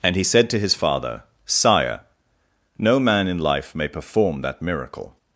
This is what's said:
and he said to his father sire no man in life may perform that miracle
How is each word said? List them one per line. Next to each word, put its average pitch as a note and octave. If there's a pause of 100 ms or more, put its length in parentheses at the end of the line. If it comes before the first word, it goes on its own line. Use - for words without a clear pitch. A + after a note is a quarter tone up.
and F2+
he F#2
said A#2
to A2
his G2+
father B1+ (240)
sire C2+ (760)
no A2+
man G#2
in F2+
life C#2+
may D2+
perform D#2+
that C2+
miracle D2 (180)